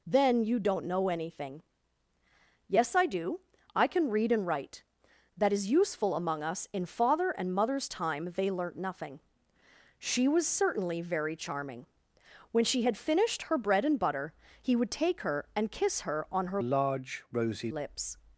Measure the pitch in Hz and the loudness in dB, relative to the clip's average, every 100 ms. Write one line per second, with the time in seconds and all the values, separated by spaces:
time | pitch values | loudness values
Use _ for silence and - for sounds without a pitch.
0 | - 247 269 240 220 240 196 190 165 185 | 2 4 4 4 2 2 0 0 -2 0
1 | 190 170 165 - 143 143 _ _ _ _ | 0 -2 -6 -8 -12 -12 _ _ _ _
2 | _ _ _ _ _ _ _ 202 247 370 | _ _ _ _ _ _ _ 2 4 2
3 | 359 185 165 349 _ _ _ - - 370 | 2 0 -4 -6 _ _ _ 2 2 4
4 | 302 214 220 226 175 151 - - _ _ | 2 2 2 2 2 -2 -4 -18 _ _
5 | _ _ _ - 202 202 196 294 403 - | _ _ _ 0 2 2 4 4 4 0
6 | 202 160 170 156 151 185 - 202 180 - | -2 0 -2 -2 -2 -6 -6 -6 -6 0
7 | 240 311 370 - 185 185 226 277 - - | 2 4 0 -2 -2 0 0 -2 -6 -4
8 | 165 147 175 175 196 180 175 - 185 - | -2 -2 -4 -2 -2 -2 -6 -6 -8 -8
9 | 151 131 _ _ _ _ _ - _ _ | -12 -12 _ _ _ _ _ -20 _ _
10 | - 247 262 330 320 - 392 - 180 170 | -4 2 4 2 0 0 0 0 -2 -4
11 | 175 165 156 160 - 143 143 120 - _ | -2 -2 -2 -4 -6 -6 -6 -10 -16 _
12 | _ _ - - - 226 226 262 233 208 | _ _ -20 -20 -2 0 2 2 0 0
13 | - 320 453 - - 320 202 196 277 285 | 0 2 2 0 -2 -2 2 2 2 2
14 | 165 143 151 _ - - - 240 240 - | 0 -2 -8 _ -20 -8 0 2 0 0
15 | 330 349 - 147 - 214 214 - 392 - | -2 0 -2 -2 -4 -4 -4 -2 -2 -2
16 | 180 151 - 190 185 202 123 135 139 135 | -4 -4 -2 -4 -2 -2 0 2 2 -2
17 | 127 - - 120 117 101 117 151 139 - | -6 -14 -6 -2 -2 -2 -6 -6 -8 -8
18 | - - - | -10 -12 -20